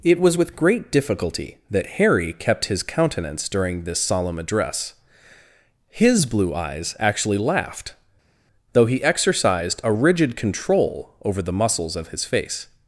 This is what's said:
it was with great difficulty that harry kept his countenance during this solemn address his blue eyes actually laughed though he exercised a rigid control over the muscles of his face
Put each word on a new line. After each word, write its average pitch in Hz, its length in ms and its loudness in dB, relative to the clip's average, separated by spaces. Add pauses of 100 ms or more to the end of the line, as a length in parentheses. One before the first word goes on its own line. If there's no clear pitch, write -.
it 170 160 4
was 175 160 4
with 170 220 0
great - 360 2
difficulty 92 640 -2 (120)
that - 280 -2
harry 110 340 2
kept - 340 -2
his 95 180 -4
countenance 82 640 -2
during 90 340 -2
this 85 160 -6
solemn 90 380 -2
address - 560 -4 (960)
his 220 380 4
blue 101 280 0
eyes 80 460 -6
actually 104 380 0
laughed 127 580 -2 (760)
though 120 120 6
he 123 180 0
exercised 95 800 0
a 117 100 0
rigid 143 480 2
control 107 760 0 (100)
over 98 180 -2
the 90 120 -4
muscles 90 420 0
of 82 140 -8
his - 140 -8
face - 440 -4 (200)